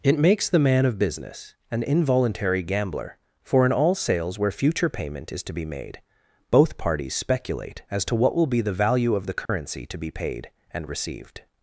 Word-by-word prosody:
It 140 +2 +5
makes 185 +8 +4
the 175 - +5
man 135 -3 +5
of 120 -5 -1
business 95 -5 -4 0.2
an 115 +1 -2
involuntary 125 - +2
gambler, 95 0 -4 0.3
for 130 -1 +4
in 130 - +2
all 160 +7 +4
sales 90 - -2
where 105 0 +2
future 155 - +1
payment 70 - -8
is - - -6
to - - -9
be 85 0 -5
made 75 -3 -10 0.5
both - - +6
parties 75 -5 -3
speculate - - -3
as 100 -1 -1
to 120 - -1
what 120 +3 +3
will 170 -1 +3
be 120 -3 +1
the 105 -2 -2
value 120 +4 +2
of 100 - -3
the - - -4
currency - - -4
to - - -10
be 80 -1 -6
paid - - -7 0.2
and 75 - -7
received. 70 - -7
115 Hz, 195 wpm, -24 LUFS, 90-135 Hz, 0.5 s, both